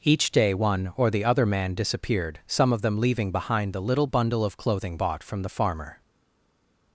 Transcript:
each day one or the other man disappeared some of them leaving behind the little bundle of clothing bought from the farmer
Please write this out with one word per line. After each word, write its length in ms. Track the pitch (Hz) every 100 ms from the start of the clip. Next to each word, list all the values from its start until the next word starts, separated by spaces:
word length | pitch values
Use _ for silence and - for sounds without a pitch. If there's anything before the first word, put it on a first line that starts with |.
each 280 | 151 151 -
day 240 | 135 107
one 380 | 95 107 95 92 107
or 140 | 117
the 120 | 101
other 220 | 110 123
man 300 | 107 98 92
disappeared 640 | 92 104 - - 104 82 76 -
some 260 | - 131
of 80 | 113
them 180 | 113 104
leaving 340 | 123 120 98
behind 420 | 95 - 113 101
the 80 | 95
little 240 | 101 131
bundle 400 | 143 127 117 117
of 120 | 104 -
clothing 400 | 127 98 92
bought 300 | 82 90 78
from 180 | - 101
the 60 | 92
farmer 520 | - 104 80 71 - _ _ _ _ _ _ _ _ _